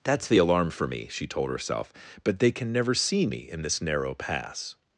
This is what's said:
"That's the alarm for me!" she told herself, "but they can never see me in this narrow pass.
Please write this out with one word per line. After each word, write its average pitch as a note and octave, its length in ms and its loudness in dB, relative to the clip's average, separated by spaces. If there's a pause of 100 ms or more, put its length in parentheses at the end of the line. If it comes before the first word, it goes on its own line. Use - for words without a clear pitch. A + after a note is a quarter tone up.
"That's C#3 240 0
the G#2+ 120 8
alarm F2 320 6
for D2+ 180 -4
me!" A#1+ 220 -8
she - 160 -8
told C#2 240 -4
herself, A#1+ 420 -6 (320)
"but F#2+ 160 0
they A#2+ 120 6
can A#2 200 -4
never A#2+ 220 2
see G3 320 2
me B1 260 -4
in D#2+ 120 -6
this - 180 -4
narrow C#2+ 340 -2
pass. - 640 -8 (200)